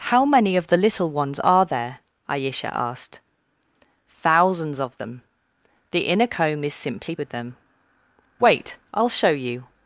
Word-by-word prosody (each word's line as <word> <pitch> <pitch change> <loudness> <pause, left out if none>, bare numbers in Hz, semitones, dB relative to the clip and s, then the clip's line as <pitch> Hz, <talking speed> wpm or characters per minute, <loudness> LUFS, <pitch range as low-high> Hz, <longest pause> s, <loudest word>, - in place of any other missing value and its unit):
"How 250 +2 +4
many 240 -10 +4
of 175 -2 -1
the 175 - +4
little 195 -3 +1
ones 145 -2 -3
are 185 +1 +5
there?" 125 -5 -5 0.3
Ayesha 135 -2 -4
asked. 120 +1 -6 0.9
"Thousands 165 -3 +2
of 130 -2 -6
them; 120 +2 -11 0.7
the 175 - 0
inner 215 +8 +3
comb 155 -8 -2
is 145 0 -1
simply 165 - -5
with 145 -2 -8
them. 120 0 -9 0.8
Wait; - - +3 0.2
I'll 225 +3 +1
show 235 - +3
you." 125 -3 -4
155 Hz, 145 wpm, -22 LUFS, 130-185 Hz, 0.9 s, are